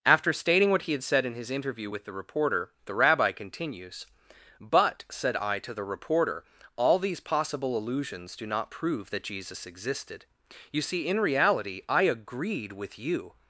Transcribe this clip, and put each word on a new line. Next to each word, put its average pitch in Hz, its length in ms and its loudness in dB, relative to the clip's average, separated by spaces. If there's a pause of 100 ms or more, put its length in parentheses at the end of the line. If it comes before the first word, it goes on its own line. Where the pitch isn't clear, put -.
After 156 280 6
stating 190 380 4
what 190 120 2
he 160 100 -2
had 131 100 -2
said 131 240 2
in 117 80 -4
his 117 160 -6
interview 127 400 -4
with 104 160 -6
the 98 80 -10
reporter, 98 580 -2 (140)
the - 80 -6
Rabbi 127 380 6
continues: 98 720 -10 (540)
"But 160 480 4
said 123 260 -2
I 101 240 -2
to 113 160 -10
the 104 80 -4
reporter 98 600 0 (320)
all 156 240 4
these 185 180 -4
possible 135 580 -2
allusions 110 600 -4
do 110 100 -8
not 107 240 -4
prove 147 400 -4
that 101 140 -6
Jesus 95 420 -10
existed... 95 580 -8 (460)
You 147 120 -2
see 170 260 -4
in 196 100 2
reality 139 680 2
I 147 140 2
agreed 123 720 -2
with 98 240 -8
you 107 380 -4 (140)